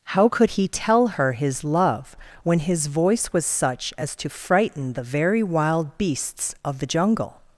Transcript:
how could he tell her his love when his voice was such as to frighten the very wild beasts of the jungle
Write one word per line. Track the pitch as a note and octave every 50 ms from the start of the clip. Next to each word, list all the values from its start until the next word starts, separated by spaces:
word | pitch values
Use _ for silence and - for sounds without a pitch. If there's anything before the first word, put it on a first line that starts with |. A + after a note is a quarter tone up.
| _
how | - - F#3+ G#3
could | A#3 - - A#3 G#3
he | - - F#3+ F#3
tell | - - - - A3 A#3 B3 A3+
her | F3+ - C#3 C3+
his | B2+ A2+ C#3+ C#3 C3 - -
love | D3 D#3 E3+ F#3 D#3+ A#2 - B2+ - - - - - - -
when | - E3+ E3+ E3+
his | D3 F3+ F3+ E3 D3 D3
voice | C#3+ D#3+ E3+ F#3 A3+ A#3 - -
was | - F3 D3+
such | - - - D#3 C3 B2+ - - - - -
as | D3+ C#3 -
to | - - C#3+
frighten | - - - - F3+ F#3+ A3+ - - D3 C3+ B2+ A#2+
the | C3+
very | A#2+ A#2+ C3+ D3 D#3 F3+ G#3+ A3+
wild | A3 F#3 E3 D#3+ D3+ D#3 D#3+ E3 D#3+ C#3+ -
beasts | - G#3 F3 C#3 - - - - - - - - _ -
of | D3+ C#3 C3
the | D3+
jungle | C3 - E3 F3+ G#3+ A3+ - - - - - _ _ _